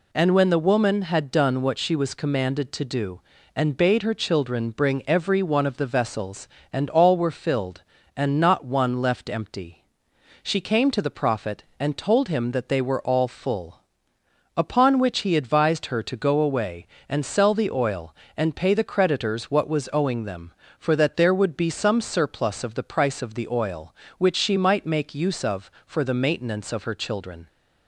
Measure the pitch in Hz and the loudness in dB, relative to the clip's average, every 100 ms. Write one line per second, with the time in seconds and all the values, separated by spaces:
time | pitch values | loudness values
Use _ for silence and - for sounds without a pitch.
0 | _ - 175 190 185 170 170 214 208 202 | _ 0 4 6 4 4 4 4 4 2
1 | 175 165 139 156 135 131 131 123 - 160 | 0 -2 2 2 2 2 -2 -2 -2 -2
2 | 135 - 147 139 131 135 135 - 127 127 | -2 -2 -2 0 0 -2 -6 -6 -6 -4
3 | 98 87 _ _ _ - 151 131 175 220 | -4 -8 _ _ _ -2 -2 2 2 4
4 | 208 214 - 160 123 120 113 110 143 135 | 0 -4 0 0 0 -2 -4 0 0 0
5 | - 170 170 190 180 147 143 127 135 127 | 0 0 2 0 2 0 0 -2 -2 0
6 | 117 - 95 98 - - _ 131 143 160 | -2 -4 -8 -10 -18 -20 _ -4 0 4
7 | 180 180 170 - 165 127 92 - _ _ | 6 4 0 -2 -2 -2 -2 -10 _ _
8 | _ - 139 143 165 180 127 135 123 123 | _ -4 0 2 4 2 0 0 0 0
9 | 127 123 - 110 107 - 85 - _ _ | 0 -2 -4 -6 -6 -10 -12 -16 _ _
10 | _ _ _ - - 202 - 220 277 220 | _ _ _ -16 -4 -4 0 2 2 0
11 | 147 - 131 110 107 104 _ _ 147 143 | -4 -2 0 0 -4 -8 _ _ -4 -2
12 | - 240 233 143 120 127 - 135 127 131 | 0 2 2 -2 0 -2 0 -2 0 -2
13 | - 127 127 - 139 104 85 - _ _ | 0 0 0 -4 -4 -4 -6 -18 _ _
14 | _ _ _ _ _ - 160 247 262 269 | _ _ _ _ _ -4 0 4 4 4
15 | 254 - 196 160 123 151 156 165 - 117 | 2 0 0 0 2 2 2 0 -4 -6
16 | - 113 143 147 151 135 101 85 - - | -4 -2 0 2 0 0 -4 -8 -16 -20
17 | - 147 139 - 202 208 214 127 117 92 | -6 -4 -2 2 2 2 -2 0 0 -2
18 | 82 _ - - 160 - 185 202 214 - | -8 _ -14 -4 -4 0 0 0 0 0
19 | 185 139 110 117 - 147 - 151 - 151 | 2 2 -2 -4 0 0 0 -4 -2 -2
20 | 143 120 107 85 85 _ - _ - 156 | 0 -2 -6 -10 -14 _ -20 _ -2 2
21 | 147 - 170 185 196 147 170 - 208 233 | 2 4 2 2 0 0 -4 0 0 0
22 | - - 147 - 110 - 117 117 - - | -2 -2 -2 -2 -4 -2 -6 -6 -4 0
23 | 143 - 117 110 113 120 107 82 80 _ | 0 -2 -8 -8 -4 -2 -2 -6 -14 _
24 | - _ 185 - - 190 185 202 160 156 | -20 _ 0 0 0 2 2 0 0 -2
25 | 147 143 180 - 117 98 - - _ 160 | -4 -4 -4 -2 -4 -4 -8 -20 _ -4
26 | 131 123 135 - 120 107 - 110 - 104 | 0 0 0 -2 -4 -6 -6 -6 -6 -8
27 | - 104 92 85 85 _ _ _ | -6 -6 -6 -16 -18 _ _ _